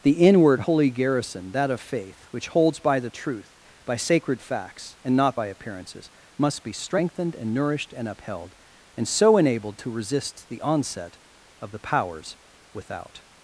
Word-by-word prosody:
The 140 - +7
inward 170 -5 +7
holy 155 -5 +3
garrison, 125 -7 -2
that 140 +3 0
of 120 -5 -3
faith, 95 0 -10
which 120 - -8
holds 160 -2 +3
by 140 -4 +2
the 120 -2 -8
truth, - - -8 0.3
by 125 -1 -3
sacred 145 -5 +1
facts, - - -9
and 130 0 +2
not 135 -2 +3
by - - -4
appearances, 95 -1 -13 0.3
must 145 -2 -1
be 110 - -9
strengthened 170 - -3
and 110 -1 -5
nourished 145 +1 -2
and 120 -3 -8
upheld, 100 - -12 0.4
and 115 - -3
so 215 - +6
enabled 115 - +1
to 125 - -8
resist 115 +5 -5
the 120 - -12
onset 140 - -3 0.4
of - - -12
the - - -12
powers 80 -4 -3 0.4
without. - - -13
130 Hz, 165 wpm, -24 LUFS, 115-150 Hz, 0.4 s, The